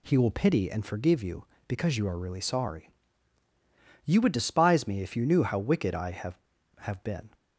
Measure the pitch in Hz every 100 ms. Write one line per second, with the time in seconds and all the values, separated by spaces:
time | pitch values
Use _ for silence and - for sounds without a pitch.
0 | - 135 117 - 196 143 92 107 - 107
1 | 143 160 95 82 - _ _ 120 170 120
2 | 101 87 90 95 - 127 120 80 - _
3 | _ _ _ _ _ _ _ _ - _
4 | - 190 233 123 - - 170 165 120 98
5 | 92 120 123 175 113 101 107 170 95 85
6 | 90 90 90 - _ _ _ _ - 98
7 | - 92 - _ _